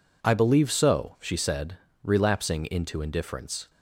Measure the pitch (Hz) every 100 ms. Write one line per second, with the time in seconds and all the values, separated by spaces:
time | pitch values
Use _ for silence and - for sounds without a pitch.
0 | _ _ 113 113 117 139 147 - 147 78
1 | - _ - 90 - 73 76 90 _ _
2 | - 101 104 98 - 80 78 90 82 80
3 | 76 82 - 65 60 - - _